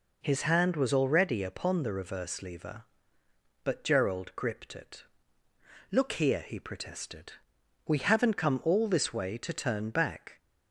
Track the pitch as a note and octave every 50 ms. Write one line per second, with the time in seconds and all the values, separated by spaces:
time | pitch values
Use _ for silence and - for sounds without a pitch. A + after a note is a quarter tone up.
0 | _ _ _ _ - D3+ C#3 - - D#3 E3 E3+ F3+ F3+ E3+ D#3 C3+ A2+ C#3 C3+
1 | C3+ C3 C#3+ E3+ F#3+ E3+ C3+ G2+ F#2+ F#2 - - - F3+ F#3 F3 C#3+ A#2 F#2+ F#2+
2 | F#2 - G2 F#2 F2+ F2 - - F#2+ F2+ F2 E2+ - F#2 G2 A2+ - _ _ _
3 | _ _ _ _ _ _ _ _ _ _ _ _ _ C3+ B2 - - - D3+ C3+
4 | B2 G2+ F#2 F#2 F#2 - _ - - A#2 A2 - - _ - - - _ - -
5 | - _ _ _ _ _ _ _ _ _ _ _ _ - - - - _ F#3+ A#3+
6 | C4+ - - - D#3+ C#3 A2 E2+ - - - G2+ _ - G#2 - - E2+ E2 -
7 | - - - D#2 - - - - _ _ _ _ _ _ _ _ _ - D#3 D3
8 | - F3+ G#3+ A3 B3+ A#3 G#3 - F3 D3+ C3 B2+ - D#3+ F3+ G#3+ A3+ G#3 F#3+ D3
9 | - - - A#2 F#2+ F#2 G#2 A#2 - - D#3+ - - C3 A2 G#2 G#2+ A2 A2+ D#3+
10 | E3 A2+ D#2+ - _ - - _ _ _ _ _ _ _